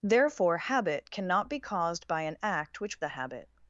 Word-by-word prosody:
Therefore 215 - +5
habit 245 - 0
cannot 195 0 +1
be 290 - -4
caused 170 -7 -2
by 160 -2 0
an 155 0 -4
act 185 -8 -2
which 205 0 -5
the 155 -2 -3
habit. 130 -2 -8
180 Hz, 180 wpm, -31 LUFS, 160-210 Hz, -, Therefore